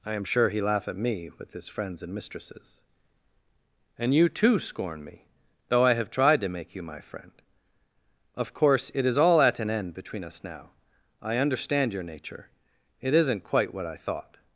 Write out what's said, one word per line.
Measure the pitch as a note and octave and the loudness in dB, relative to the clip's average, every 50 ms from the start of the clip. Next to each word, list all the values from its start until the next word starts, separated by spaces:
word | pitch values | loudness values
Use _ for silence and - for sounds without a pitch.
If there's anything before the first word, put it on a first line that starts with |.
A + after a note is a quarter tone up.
| _ | _
I | A2 A2 | -4 -4
am | G#2 G2 | -4 -4
sure | - - B2 A#2 G#2 | 0 2 2 2 2
he | G2 G#2+ | 2 0
laugh | G2 G#2 G#2+ G#2 - | 0 0 0 0 -2
at | G#2 F#2 | -6 -6
me | F#2+ A2 B2 A2 F2+ E2+ D#2+ - | -4 -2 -2 -2 -4 -8 -12 -14
with | _ - _ - | _ -18 _ -12
his | F2+ - | -14 -14
friends | - - - G#2 F#2+ F2+ E2 | -10 -8 -6 -6 -6 -6 -10
and | F2+ F2 F#2+ | -10 -8 -8
mistresses. | G#2 - - - - - - - - - - - _ _ _ _ _ _ _ _ _ _ _ _ _ _ _ _ _ _ _ _ _ _ _ _ | -8 -8 -10 -12 -14 -14 -14 -18 -20 -20 -20 -20 _ _ _ _ _ _ _ _ _ _ _ _ _ _ _ _ _ _ _ _ _ _ _ _
And | - A#2 B2 C#3 | -4 0 2 4
you | D3+ E3+ E3 | 4 4 4
too | - - G#3 A#3+ A#3+ | 4 4 4 4 4
scorn | D#3+ - - - - G2 F2 D#2+ D#2 D2 | 4 0 -4 -6 -6 -6 -6 -6 -8 -10
me, | D#2 F2+ - _ _ _ _ _ _ _ _ _ _ | -14 -16 -18 _ _ _ _ _ _ _ _ _ _
though | B2 B2 B2+ | 2 4 4
I | B2+ A#2 | 4 4
have | A#2 A2+ G#2 | 2 -2 -4
tried | - - C3+ D3 D#3 C3 | -2 2 4 4 4 2
to | G2+ F2+ | 0 -4
make | F2+ F2 E2 _ - | -4 -6 -8 _ -10
you | F#2+ | -10
my | E2+ D#2+ D2+ D2 | -10 -8 -10 -12
friend. | - - - E2 - F2+ _ _ _ _ _ _ _ _ _ _ _ _ _ _ _ _ _ _ _ _ _ | -14 -14 -16 -16 -16 -18 _ _ _ _ _ _ _ _ _ _ _ _ _ _ _ _ _ _ _ _ _
Of | A#2+ A#2+ - _ | -6 -6 -6 _
course | - D#3 C#3+ C#3 B2+ - - - | 4 4 6 6 4 2 -2 -4
it | C#3+ B2 | 0 0
is | B2+ A#2 | 2 4
all | C#3 D#3 F3+ E3+ D#3+ | 4 4 6 6 6
at | C#3 B2 - - | 6 4 2 0
an | A2 G#2 | -4 -2
end | A2 G#2+ G2 F2+ D#2+ | -2 -2 -4 -6 -8
between | F#2 - - - G#2 F2 | -12 -12 -10 -8 -8 -8
us | E2+ - - - | -10 -12 -12 -12
now. | F2+ E2 D2 D2 - _ _ _ _ _ _ _ _ _ _ | -12 -12 -12 -16 -20 _ _ _ _ _ _ _ _ _ _
I | - G#2+ A#2 | -6 -4 0
understand | B2 C#3 D3 C3 - - - C#3+ C#3+ C#3 A#2 F#2+ | 0 0 0 0 -2 -2 -2 0 0 0 0 -2
your | F#2+ F2 | -6 -6
nature; | E2+ D#2+ D2+ - - - - - _ _ _ _ _ _ _ _ _ _ _ | -8 -12 -12 -12 -14 -14 -14 -16 _ _ _ _ _ _ _ _ _ _ _
it | - C3 C#3 | -4 2 4
isn't | E3 D#3+ C#3 A#2 F#2+ - | 4 4 4 0 -2 -2
quite | - - B2+ G#2+ - - | 0 0 0 0 0 -4
what | F#2+ F2 | -6 -6
I | E2 D#2+ | -6 -8
thought." | - _ - F2+ D2 - _ _ _ _ _ _ | -8 _ -6 -6 -6 -8 _ _ _ _ _ _